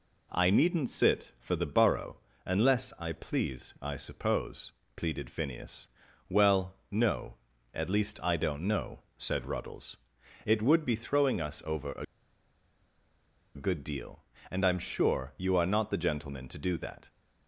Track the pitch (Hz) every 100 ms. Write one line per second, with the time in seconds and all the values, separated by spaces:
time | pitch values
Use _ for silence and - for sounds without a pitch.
0 | _ _ _ 80 90 107 170 170 135 -
1 | 110 76 - _ - 85 80 110 110 64
2 | 50 - _ _ - 95 127 123 - -
3 | 85 80 - 143 82 65 - - 71 69
4 | - - 110 101 62 - - _ _ -
5 | 82 76 65 - 71 60 57 - - _
6 | - _ _ 95 101 98 90 - _ 104
7 | 117 65 57 - _ _ _ - 80 104
8 | 101 - 87 85 78 73 95 101 57 57
9 | _ _ - 71 64 65 53 50 - -
10 | _ _ - - - 107 113 160 139 113
11 | - 143 139 104 76 - - 78 69 -
12 | 73 _ _ _ _ _ _ _ _ _
13 | _ _ _ _ _ 71 95 82 69 71
14 | 53 - _ - - 92 95 90 - -
15 | 143 73 65 - 92 90 87 104 104 92
16 | 82 73 71 67 65 - 85 85 52 50
17 | - _ _ _